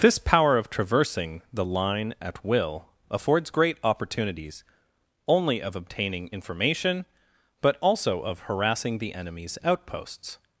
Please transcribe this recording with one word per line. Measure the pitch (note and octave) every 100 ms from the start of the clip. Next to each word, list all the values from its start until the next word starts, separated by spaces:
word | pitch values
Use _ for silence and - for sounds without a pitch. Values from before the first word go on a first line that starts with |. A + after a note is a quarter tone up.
This | A3 -
power | - E3+ D3+ B2
of | G#2+
traversing | - F#2+ A#2+ D3+ - E2 D#2+ _
the | A2
line | F#2 F#2 G2 G2+ A2 -
at | F2+ -
will | G2 A#2+ E2 D#2 - _ _
affords | G#2 - D#3+ D#3
great | D#3 E3 D#3
opportunities | A2+ G#2+ G#2 - G#2 E2+ D2+ - _ _ _ _ _ _ -
only | F3 E3+ A#2
of | G2+
obtaining | F#2+ F2 - G2 F2+ F2
information, | G2 - E2+ A#2+ D#3+ F#3 F3+ F3+ _ _ _ _ _
but | C#3+ -
also | F3+ A3 - F2+
of | F#2+ F2
harassing | - G2 G#2+ A2+ B2 A2+
the | A2
enemy's | F2+ F2 E2+ E2+ -
outposts. | E3 F3+ - - - - - - _ _